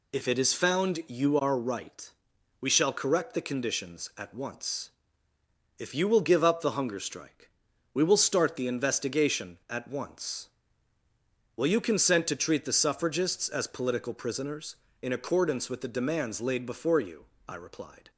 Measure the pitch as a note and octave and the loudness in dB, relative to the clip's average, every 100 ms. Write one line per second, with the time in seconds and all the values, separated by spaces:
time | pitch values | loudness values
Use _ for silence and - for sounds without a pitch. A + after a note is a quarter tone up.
0 | _ C3+ B2+ B2 C3 - F3+ F#3 F#3+ E3 | _ -4 0 2 2 2 2 2 0 -2
1 | - A#2+ C#3+ C#3+ C#3 C3 A#2+ A#2 - - | -6 0 2 2 2 0 -2 -4 -8 -16
2 | - _ _ _ _ _ C3 - C#3+ - | -20 _ _ _ _ _ 2 4 4 2
3 | C3+ E3 E3+ E3+ - C#3 A#2+ - F2+ E2+ | 2 2 2 -6 -4 -4 -2 -4 -6 -12
4 | - - G2+ A#2+ C3 E2 - - - _ | -14 -12 -12 -10 -10 -8 -6 -6 -10 _
5 | _ _ _ _ _ _ _ _ A2 C3 | _ _ _ _ _ _ _ _ -8 -2
6 | G3 A3+ D#3+ F3 E3 E3 D3 A#2 B2+ G2 | 4 4 6 6 6 4 0 0 -4 -4
7 | - F2 D2 _ - _ _ _ _ C3 | -8 -10 -16 _ -20 _ _ _ _ 0
8 | D#3+ G3+ - F#3 D#3+ - B2 B2 C#3 C3 | 4 6 6 4 2 2 -4 0 0 0
9 | C3+ C#3 D3 - F#2 F2 - A#2+ B2 C3+ | 0 2 2 0 -6 -14 -8 -8 -6 -8
10 | A2+ - - - - _ _ _ _ _ | -8 -10 -10 -10 -14 _ _ _ _ _
11 | _ _ _ _ _ - C#3+ A3 A#3 G3+ | _ _ _ _ _ -2 2 2 2 2
12 | - E3+ E3 C3+ - D3+ C3+ - D3+ C3+ | 4 4 2 -2 0 0 2 0 0 0
13 | E3 D3+ F3+ - - C#3 - - B2+ A#2+ | -2 0 -2 -2 -4 -4 -6 -2 -2 0
14 | B2 A2+ A#2+ G#2+ C#3 D3+ - - _ _ | -4 -6 -6 -4 -6 -8 -12 -16 _ _
15 | B2+ B2 - F3+ F3 B2+ - B2+ B2+ A#2 | -6 -4 0 2 2 0 -4 -6 -4 -2
16 | C3 E3 A#2+ G2+ A#2+ B2+ A#2+ - E3 D#3+ | 0 0 -2 -2 -2 -2 -4 -4 2 2
17 | G2 D2+ - _ - F2+ F2 - D#2+ D2 | 2 -12 -20 _ -14 -12 -12 -14 -16 -18
18 | - | -20